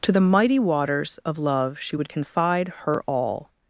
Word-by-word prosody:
To 215 - +3
the 195 -1 +5
mighty 200 +8 +5
waters 145 - 0
of 160 -1 -3
love 135 -2 -1
she 150 - -5
would 150 -1 -4
confide 170 +4 -1 0.2
her 150 0 0
all! 130 -3 -3
155 Hz, 180 wpm, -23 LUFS, 145-185 Hz, 0.2 s, the